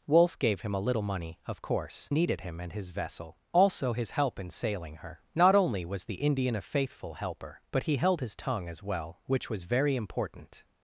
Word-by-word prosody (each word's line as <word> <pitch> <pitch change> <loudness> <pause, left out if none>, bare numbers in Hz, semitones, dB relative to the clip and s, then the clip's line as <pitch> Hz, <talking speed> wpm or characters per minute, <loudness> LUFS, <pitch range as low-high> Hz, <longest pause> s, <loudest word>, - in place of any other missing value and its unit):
Wolf 170 +3 +7
gave 105 -8 +2
him 100 0 -4
a 95 - 0
little 115 +3 +1
money, 90 -5 -4
of - - -6
course. - - -3
Needed 145 - +2
him 85 -2 -8
and 90 -1 -7
his 100 -4 -6
vessel; 85 -1 -5
also 175 -9 +5
his 120 -1 -2
help 145 -5 +1
in 90 -2 -7
sailing 80 0 -2
her. 80 - -13
Not 185 +4 +8
only 115 - +3
was 95 0 -4
the - - -6
Indian 135 -5 +1
a 105 - -3
faithful 140 -2 -3
helper, - - -8
but 135 - +1
he 150 -3 +2
held 180 +5 +3
his 120 -6 -2
tongue 110 -10 -3
as 85 +4 -10
well, 85 -5 -5
which 130 -1 0
was 100 -6 -4
very 135 +8 +2
important. 110 -5 -6
110 Hz, 210 wpm, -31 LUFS, 90-140 Hz, -, Not